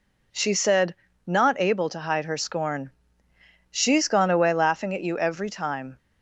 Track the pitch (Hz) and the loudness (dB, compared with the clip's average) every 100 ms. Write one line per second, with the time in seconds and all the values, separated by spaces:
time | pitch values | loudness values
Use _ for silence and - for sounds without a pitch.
0 | _ _ _ - 214 196 214 190 185 - | _ _ _ -4 -2 0 2 2 2 -4
1 | _ _ - 185 262 269 185 202 165 165 | _ _ -2 2 2 2 0 0 -2 -4
2 | 160 156 156 156 - 175 156 143 135 _ | -2 -2 -2 -6 -4 -4 -4 -4 -8 _
3 | _ _ _ _ - _ _ - - 302 | _ _ _ _ -20 _ _ -2 2 2
4 | - 208 190 175 170 165 156 165 202 190 | 4 2 4 4 4 4 2 0 -4 -4
5 | 170 170 165 165 208 196 156 139 131 131 | -4 -2 -2 -2 -8 -6 -6 -6 -10 -18
6 | _ _ | _ _